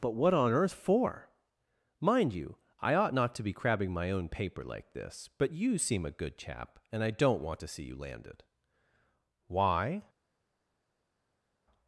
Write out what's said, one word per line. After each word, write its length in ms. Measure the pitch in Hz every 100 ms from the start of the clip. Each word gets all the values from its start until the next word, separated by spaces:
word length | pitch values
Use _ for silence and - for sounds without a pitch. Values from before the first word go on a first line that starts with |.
"But 140 | 123
what 180 | 113 165
on 180 | 175 120
earth 220 | 120 190
for? 560 | - - 220 247 - - _ _ _ _ _ _ _
Mind 340 | 160 254 165
you, 240 | 90 69 - _ _
I 160 | -
ought 180 | 160 214
not 240 | 131 120 -
to 80 |
be 80 | 104
crabbing 400 | 92 123 107 95
my 180 | 87 90
own 200 | 98 82
paper 340 | - 95 -
like 300 | 62 52 -
this, 360 | - 50 - - _
but 160 | -
you 280 | 165 247 202
seem 260 | - 101 76
a 60 |
good 260 | 71 76 -
chap, 420 | - 60 60 - _
and 100 | 113
I 80 | 110
don't 320 | 104 139 95
want 180 | 78 80
to 80 | 85
see 160 | -
you 120 | 67 64
landed. 480 | 69 58 - - _ _ _ _ _ _ _ _ _ _ _
Why 560 | 90 98 85 110 196 - _ _ _ _ _ _ _ _ _ _ _ _ _ _ _ _ _